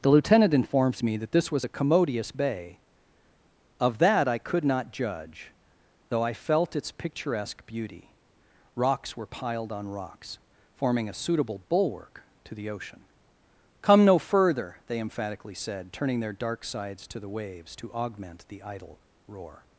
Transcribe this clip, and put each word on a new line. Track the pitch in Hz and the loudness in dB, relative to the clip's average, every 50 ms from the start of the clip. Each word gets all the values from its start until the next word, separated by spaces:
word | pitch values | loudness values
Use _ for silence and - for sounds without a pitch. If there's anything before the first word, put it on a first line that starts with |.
The | - 139 | 6 8
lieutenant | 143 151 143 - 214 226 220 180 151 | 6 6 8 8 6 6 8 6 4
informs | 135 107 - - 135 131 131 120 - - | 2 2 2 2 2 2 2 0 0 -2
me | 113 110 | -2 -2
that | 107 113 - | -2 -4 0
this | - 170 160 - | 0 0 0 2
was | 156 135 | -4 -4
a | - | -4
commodious | 117 - - 139 143 160 185 180 151 123 113 110 - | -6 -4 -2 2 4 4 4 4 2 0 -4 -6 -6
bay. | - 135 143 139 110 90 87 87 85 _ _ _ _ _ _ _ _ _ _ _ _ _ _ _ _ _ _ _ _ _ | -6 -4 -4 -4 -4 -6 -10 -14 -18 _ _ _ _ _ _ _ _ _ _ _ _ _ _ _ _ _ _ _ _ _
Of | 127 127 113 | 0 0 2
that | 110 165 190 220 180 143 | 4 4 4 4 4 2
I | 127 117 | 2 0
could | 117 _ - - 175 151 | -2 _ -2 -2 0 2
not | 143 135 131 120 - | 2 0 0 -4 -8
judge, | - - 127 107 92 80 78 80 82 - - - _ _ _ _ _ _ _ _ _ _ _ | -6 -4 -4 -4 -4 -6 -10 -14 -16 -20 -20 -20 _ _ _ _ _ _ _ _ _ _ _
though | _ 123 113 | _ -2 -2
I | 117 117 | 0 -2
felt | 117 - - - 156 160 175 - - | -4 -6 -2 0 2 2 2 0 -2
its | - - - | -6 -6 -6
picturesque | - - - 165 _ - - 147 120 107 104 - - - - | -12 -8 -10 -10 _ -6 -6 -4 -4 -4 -6 -8 -12 -16 -14
beauty. | - 110 113 113 104 95 - - _ _ _ _ _ _ _ _ _ _ _ _ _ _ | -10 -8 -6 -6 -6 -10 -16 -20 _ _ _ _ _ _ _ _ _ _ _ _ _ _
Rocks | 120 123 131 135 123 - - - | 0 0 0 0 -2 -6 -12 -12
were | 120 110 | -12 -12
piled | - - - 131 120 117 113 113 107 110 | -12 -12 -8 -6 -6 -6 -6 -6 -8 -8
on | 101 104 98 | -8 -8 -8
rocks, | 101 101 92 85 - _ - - - _ _ _ _ _ _ _ _ | -8 -8 -10 -12 -14 _ -18 -18 -18 _ _ _ _ _ _ _ _
forming | _ 143 127 120 120 110 104 | _ 0 2 2 0 -2 -4
a | 98 | -8
suitable | - - - 170 156 139 113 104 95 - | -6 -2 0 0 0 0 -2 -4 -10 -4
bulwark | _ 165 190 196 139 98 80 - - _ - _ _ _ _ _ | _ 0 2 2 0 -2 -8 -14 -18 _ -20 _ _ _ _ _
to | - 113 | -14 -12
the | 107 104 107 | -10 -8 -8
ocean. | 107 95 - - - - - _ _ _ _ _ _ _ _ _ _ _ _ _ _ _ | -8 -8 -12 -14 -16 -20 -20 _ _ _ _ _ _ _ _ _ _ _ _ _ _ _
"Come | - - 202 208 202 | 6 8 8 10 10
no | 196 190 | 8 8
further," | 165 - - - 196 190 180 156 123 98 87 - - _ | 6 4 2 4 4 4 4 2 0 -4 -8 -12 -20 _
they | - 120 117 | -6 -6 -4
emphatically | 113 107 - - 110 107 104 - - 107 95 | -4 -6 -6 -6 -6 -6 -6 -10 -12 -16 -14
said, | - - 110 101 95 90 92 | -10 -8 -8 -8 -8 -8 -12
turning | - - 143 135 123 120 | -6 -4 -2 0 0 0
their | 113 107 101 | -2 -4 -6
dark | - 120 113 117 - - | -6 -6 -6 -6 -6 -10
sides | - - 110 101 101 98 92 - | -10 -8 -8 -8 -8 -10 -12 -16
to | - - 117 | -14 -14 -12
the | 104 98 | -10 -8
waves | 101 110 107 98 92 87 82 - - | -8 -8 -8 -8 -10 -14 -16 -18 -16
to | - - 104 | -14 -14 -10
augment | - 117 120 120 110 101 95 87 85 85 - | -6 -6 -6 -6 -8 -12 -14 -14 -16 -18 -18
the | _ 104 98 | _ -18 -14
idle | 98 104 101 98 90 80 80 _ _ _ _ _ _ | -12 -12 -12 -12 -14 -18 -20 _ _ _ _ _ _
roar. | - 107 98 87 80 78 78 _ _ _ | -18 -16 -14 -14 -16 -18 -20 _ _ _